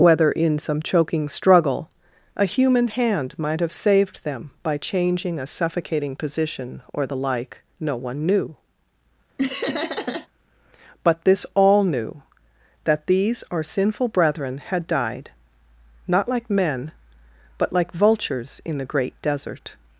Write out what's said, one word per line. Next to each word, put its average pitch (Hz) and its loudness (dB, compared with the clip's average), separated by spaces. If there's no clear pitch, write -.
Whether 160 6
in 156 0
some 151 -4
choking 160 0
struggle 156 2
a 202 2
human 254 2
hand 220 -2
might 156 -2
have 165 0
saved 196 2
them 139 -8
by 147 -2
changing 175 -2
a 135 -6
suffocating 156 -4
position 131 -6
or 147 -2
the 135 -6
like 131 -4
no 151 -2
one 135 -4
knew. 160 0
But 165 2
this 190 4
all 196 6
knew 143 -2
that 151 0
these 196 2
our 165 -2
sinful 208 -2
brethren 151 0
had 170 -6
died, 123 -4
not 185 2
like 240 -2
men, 156 0
but - -2
like 175 0
vultures 170 0
in 151 -4
the 135 -6
great 131 -4
desert. 139 -6